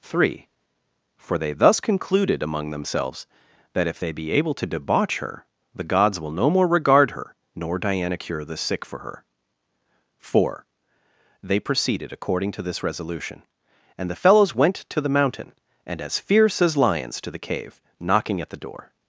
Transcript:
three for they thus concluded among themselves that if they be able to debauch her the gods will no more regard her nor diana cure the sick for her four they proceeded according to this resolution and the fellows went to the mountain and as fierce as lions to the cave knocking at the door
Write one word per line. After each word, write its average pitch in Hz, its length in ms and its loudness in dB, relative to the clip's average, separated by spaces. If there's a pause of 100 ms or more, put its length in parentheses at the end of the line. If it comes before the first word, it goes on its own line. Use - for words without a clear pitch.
three 151 460 -2 (680)
for - 220 -4
they 76 160 -2
thus 120 260 6
concluded 190 640 0
among 76 300 -4
themselves 73 560 -6 (460)
that 87 140 2
if 82 120 -6
they 82 140 -4
be 78 200 -6
able 147 220 0
to - 120 -4
debauch 85 520 -2
her - 260 -10 (300)
the 90 100 -8
gods 95 360 2
will 78 120 -6
no 98 180 2
more 185 180 2
regard 143 420 4
her - 240 -12 (200)
nor 85 240 -4
diana 90 400 -2
cure 80 280 -8
the 78 140 -8
sick - 280 -4
for - 140 -12
her - 240 -14 (960)
four - 480 0 (760)
they 98 200 0
proceeded 101 500 -2
according 98 420 -2
to 95 100 -8
this 87 200 -6
resolution 82 600 -6 (540)
and 90 140 -4
the 87 100 -6
fellows 208 320 6
went 147 220 4 (140)
to - 100 -2
the 139 100 -2
mountain 139 440 0 (320)
and 82 160 -8
as 73 180 -8
fierce 214 420 4
as 165 140 4
lions 85 460 2
to - 100 -8
the 80 80 -10
cave 64 400 -8 (220)
knocking 95 400 2
at 80 80 -8
the - 80 -12
door 67 340 -14 (180)